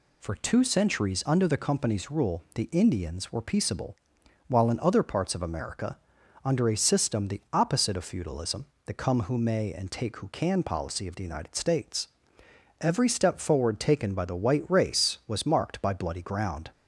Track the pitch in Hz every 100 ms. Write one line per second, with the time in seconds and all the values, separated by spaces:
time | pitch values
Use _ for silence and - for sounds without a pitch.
0 | _ _ - - - 240 254 180 208 -
1 | 101 95 - 170 185 143 - 143 120 101
2 | - 156 110 82 _ - - 165 220 113
3 | 82 90 - 117 - 208 - 87 - -
4 | _ _ _ _ _ 123 117 117 160 226
5 | - 101 92 90 85 82 - - 107 -
6 | _ _ _ - 135 131 117 107 - 196
7 | - 110 101 101 _ - 233 123 - 92
8 | - 95 87 69 82 - - _ - 98
9 | - 127 90 123 117 110 104 - 92 -
10 | 117 - 98 - 165 190 - 80 69 -
11 | 92 90 90 78 80 - - 160 - -
12 | - _ _ _ - - _ _ 160 180
13 | 247 - 185 - - 147 120 104 - 151
14 | 104 95 87 90 110 147 - 180 90 -
15 | - - - 107 151 156 - - 101 92
16 | 87 87 87 98 104 85 80 _